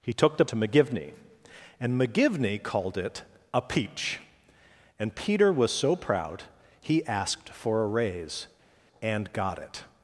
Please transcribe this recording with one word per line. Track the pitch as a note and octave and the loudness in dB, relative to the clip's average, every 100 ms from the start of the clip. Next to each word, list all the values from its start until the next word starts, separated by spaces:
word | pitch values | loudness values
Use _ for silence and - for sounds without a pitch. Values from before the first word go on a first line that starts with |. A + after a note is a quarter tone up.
He | - | -4
took | A#2 D#3 D3+ | 4 4 4
the | |
to | D#3 | 0
McGivney, | A2+ G#2+ C3+ C3 A2+ D2 - - - - - - _ | 2 4 4 4 -2 -6 -16 -20 -20 -20 -20 -20 _
and | B2 B2+ | -2 0
McGivney | B2+ E3+ C#4+ F3+ A2 G2+ | 2 4 2 2 0 0
called | - G#2+ F#2+ F#2+ | -2 -2 -2 -4
it | F#2 - - - _ | -6 -8 -18 -20 _
a | B2+ | -4
"peach," | - D#3+ G2+ - - - - _ _ _ - - _ - | 0 -2 -2 -6 -8 -8 -12 _ _ _ -20 -20 _ -6
and | G#2+ | -6
Peter | - - G#3 G3+ | -4 -2 4 4
was | D#3 A2+ | 6 2
so | - C#3 | 2 0
proud | F3 - G2 D#2+ D#2+ - - _ _ | 0 0 -2 -2 -10 -16 -20 _ _
he | - D#3+ | 0 0
asked | E3 G#2 F#2 - - | 2 -2 -2 -6 -10
for | - A#2 A2 | -8 -2 0
a | G#2+ | 0
raise, | A2+ A2+ F2+ D#2+ - - _ _ _ _ _ | 0 0 -4 -8 -12 -14 _ _ _ _ _
and | A2 G#2+ G2+ | -4 -2 -4
got | - F#2+ F2+ | -2 -2 -4
it. | - - - _ | -12 -16 -18 _